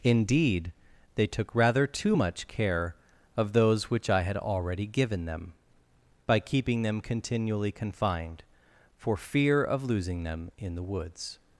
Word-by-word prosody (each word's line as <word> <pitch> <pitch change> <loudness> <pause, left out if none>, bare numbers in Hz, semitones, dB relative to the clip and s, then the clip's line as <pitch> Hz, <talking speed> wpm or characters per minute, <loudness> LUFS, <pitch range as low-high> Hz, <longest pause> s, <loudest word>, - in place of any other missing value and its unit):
Indeed, 115 - +4 0.4
they 105 -1 +3
took 110 - -5
rather 120 +4 +5
too 210 +9 +1
much 85 - +1
care 85 -5 -1 0.4
of 110 -2 0
those 110 -3 +4
which 120 -3 -1
I 95 - +5
had 100 +3 -2
already 95 0 -3
given 105 -6 -1
them, 85 +2 -9 0.7
by 115 -2 +6
keeping 120 -1 0
them 105 -1 -1
continually 110 -3 -2
confined, 90 -6 -4 0.6
for - - -1
fear 145 0 +3
of 135 -1 -1
losing 90 -8 -2
them 80 +1 -7
in 90 -4 -8
the 90 - -7
woods. 90 -2 -7
105 Hz, 145 wpm, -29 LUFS, 90-115 Hz, 0.7 s, by